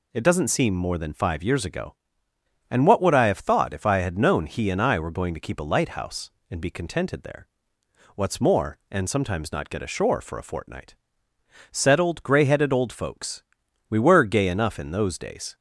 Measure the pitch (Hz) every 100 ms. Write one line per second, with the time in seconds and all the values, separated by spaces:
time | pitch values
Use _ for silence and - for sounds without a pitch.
0 | _ 123 123 180 123 - 120 92 90 87
1 | 78 - 92 80 92 139 95 - - _
2 | _ _ _ _ _ _ _ 123 147 247
3 | 180 143 113 95 - 226 65 76 107 95
4 | 87 87 147 151 78 - 104 92 127 98
5 | 82 82 90 80 - 78 76 110 170 -
6 | - - - _ _ 85 85 - 82 165
7 | 180 69 - - - _ _ _ _ _
8 | _ - 98 - 139 160 71 - _ 98
9 | 95 135 135 87 76 78 - 76 - -
10 | 214 - - 57 - 71 - - - _
11 | _ _ _ _ _ - - - 135 147
12 | 175 156 - 143 135 143 147 127 123 -
13 | 76 - - - _ _ _ _ _ 110
14 | 131 185 110 104 95 92 113 - 71 90
15 | 101 - - - - -